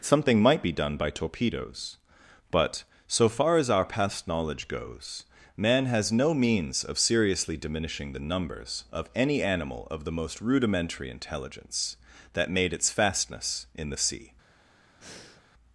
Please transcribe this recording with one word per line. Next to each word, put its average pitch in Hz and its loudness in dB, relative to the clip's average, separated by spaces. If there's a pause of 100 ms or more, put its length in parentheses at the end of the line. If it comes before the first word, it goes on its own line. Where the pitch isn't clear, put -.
Something 135 4
might 139 6
be 90 0
done 73 -2
by 76 -2
torpedoes; - -6 (520)
but, - 2 (220)
so - 4
far 160 4
as 131 2
our 95 6
past - -2
knowledge 80 -4
goes, 62 -10 (340)
man 123 2
has 110 0
no 131 4
means 113 2
of 78 -6
seriously 98 2
diminishing 78 -6
the 67 -8
numbers - -6
of 82 -6
any 131 0
animal 78 -2
of 78 -8
the 85 -4
most 82 -6
rudimentary 101 0
intelligence - -8 (340)
that - -2
made 92 2
its - -2
fastness - -2 (100)
in 76 -6
the 69 -6
sea. - -4 (1400)